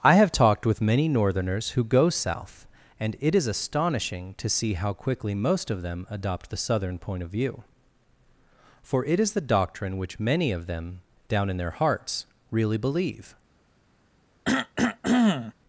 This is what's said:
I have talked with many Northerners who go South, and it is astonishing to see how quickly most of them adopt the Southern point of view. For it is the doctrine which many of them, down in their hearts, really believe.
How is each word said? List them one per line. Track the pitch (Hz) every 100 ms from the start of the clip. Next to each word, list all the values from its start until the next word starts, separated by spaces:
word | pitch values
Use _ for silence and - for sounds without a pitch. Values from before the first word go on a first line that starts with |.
I | 135
have | 180 202
talked | - 117 104
with | 113 107
many | 107 120 160
Northerners | 131 101 95 92 98 -
who | -
go | 113 127 165
South, | - - - - - - - - _
and | 110 -
it | 147
is | 185
astonishing | 127 98 - 147 170 127 - 90 92 95
to | -
see | - 113
how | 90 101
quickly | 98 - 127 107
most | 101 123 185 -
of | 98
them | 87 87 90
adopt | 104 98 90 -
the | -
Southern | - 110 92 90
point | - 92
of | 85
view. | 101 131 - - _ _ _ _ _ _ _ _ _ _ _
For | - 131
it | 139 175
is | 220
the | 202
doctrine | 135 104 92 - 95 95
which | 92 -
many | 107 160 156
of | 87
them, | 85 82 85 90 _ _ _
down | 104 98
in | 92
their | 87 -
hearts, | 156 117 - - - _ _
really | 110 110 110
believe. | 135 156 180 104 - - _ _ _ _ _ _ _ _ _ _ - 262 - - 240 - - 247 220 147 110 -